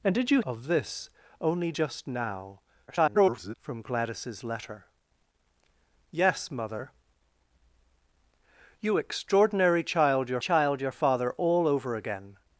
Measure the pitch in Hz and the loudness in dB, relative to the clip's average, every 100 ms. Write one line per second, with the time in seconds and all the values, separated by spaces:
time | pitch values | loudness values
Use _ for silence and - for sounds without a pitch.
0 | 202 196 254 277 151 117 131 170 110 - | 0 0 2 2 0 -8 -2 -2 -2 -12
1 | - _ _ _ 160 175 170 156 151 - | -14 _ _ _ -2 0 -2 -2 -4 -4
2 | - 123 117 98 98 98 _ _ - - | -8 -6 -6 -6 -12 -18 _ _ -8 0
3 | 156 208 190 123 98 113 - 117 110 120 | 2 6 4 2 -10 -12 -10 -10 -4 -2
4 | 117 110 127 104 117 113 - 107 _ _ | -2 -4 -10 -8 -8 -8 -8 -16 _ _
5 | _ _ _ _ _ _ _ _ _ _ | _ _ _ _ _ _ _ _ _ _
6 | _ 151 190 - - 127 110 110 135 _ | _ 2 2 2 -8 -6 -6 -8 -10 _
7 | _ _ _ _ _ _ _ _ _ _ | _ _ _ _ _ _ _ _ _ _
8 | _ _ _ _ _ _ - _ 214 190 | _ _ _ _ _ _ -20 _ 0 0
9 | - - - 196 208 202 180 170 - 170 | 0 -8 2 4 6 4 4 4 0 2
10 | 147 135 123 127 - 165 147 139 135 - | 4 2 0 -4 2 2 2 0 -4 0
11 | 143 127 123 - 170 175 165 143 127 113 | 0 2 -2 0 2 2 2 0 -2 -6
12 | 107 98 98 98 _ | -6 -8 -10 -20 _